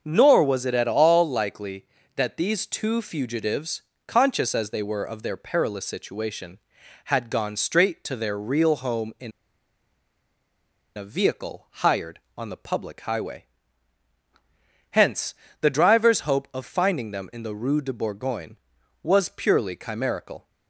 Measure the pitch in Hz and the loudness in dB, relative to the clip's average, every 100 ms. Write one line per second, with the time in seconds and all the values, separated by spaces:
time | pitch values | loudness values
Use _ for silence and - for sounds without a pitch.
0 | 151 170 285 240 139 131 123 123 120 117 | 2 6 8 8 6 2 2 0 2 6
1 | 160 170 165 123 104 - 101 95 _ _ | 6 6 4 0 -2 -4 -8 -8 _ _
2 | _ - 123 - 185 214 - - 214 233 | _ -4 -4 -2 -2 -2 -4 -4 -2 -2
3 | - 160 120 117 107 120 156 - _ _ | -4 -6 -4 -4 -2 -4 -6 -12 _ _
4 | - 233 277 - 127 117 107 110 104 104 | 0 2 2 2 -2 -2 -2 -4 -4 -4
5 | 95 110 110 95 - 175 127 101 - 95 | -4 -6 -6 -8 -4 0 0 -2 -8 -10
6 | - 101 110 - 87 95 _ _ - - | -8 -6 -6 -6 -14 -16 _ _ -20 -20
7 | - 135 117 117 107 104 - 165 190 - | -2 -2 0 -4 -2 -4 0 2 2 -2
8 | - 120 110 104 107 147 160 147 131 117 | -8 -6 -4 -4 -2 0 2 0 -2 -2
9 | 110 - 120 - _ _ _ _ _ _ | -4 -8 -16 -16 _ _ _ _ _ _
10 | _ _ _ _ _ _ _ _ _ 104 | _ _ _ _ _ _ _ _ _ -14
11 | 101 135 196 - 87 92 _ - 170 120 | -8 0 0 0 -10 -10 _ 0 0 2
12 | 82 - _ - 113 92 - 180 90 - | -4 -14 _ -10 -10 -10 -6 -6 -6 -10
13 | - 113 90 65 _ _ _ _ _ _ | -6 -4 -4 -10 _ _ _ _ _ _
14 | _ _ _ _ _ _ _ _ _ 214 | _ _ _ _ _ _ _ _ _ 2
15 | 175 104 - - - _ 151 135 180 226 | 2 0 -10 -12 -20 _ 0 4 4 6
16 | 226 214 151 139 - 131 - - 190 165 | 4 2 0 -2 -2 -12 -6 -2 0 -2
17 | 110 98 95 120 110 104 123 151 135 117 | -6 -8 -10 -8 -8 -4 -2 0 -2 -4
18 | 110 104 131 107 80 - _ _ _ _ | -4 -2 -4 -4 -8 -16 _ _ _ _
19 | 151 196 185 - 220 165 101 90 - 107 | 2 2 2 -4 2 2 2 -6 -6 -4
20 | 127 95 - 76 _ _ | -2 -4 -6 -14 _ _